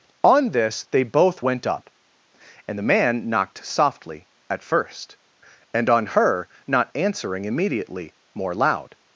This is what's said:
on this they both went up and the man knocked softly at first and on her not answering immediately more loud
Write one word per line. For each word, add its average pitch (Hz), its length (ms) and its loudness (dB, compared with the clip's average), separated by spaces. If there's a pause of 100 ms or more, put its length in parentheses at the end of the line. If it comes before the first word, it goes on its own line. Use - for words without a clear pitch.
(240)
on 254 260 6
this 113 420 -2
they 131 120 4
both 156 400 2
went 127 260 -2
up 82 220 -6 (800)
and 104 120 -6
the 101 60 -6
man 120 460 0
knocked 101 360 -4
softly 127 640 -2 (240)
at 95 120 -4
first - 540 -4 (560)
and 117 160 2
on 117 180 4
her 113 420 2 (180)
not 131 280 0
answering 110 500 -4
immediately 110 680 -4 (220)
more 95 180 -4
loud 104 440 -2 (180)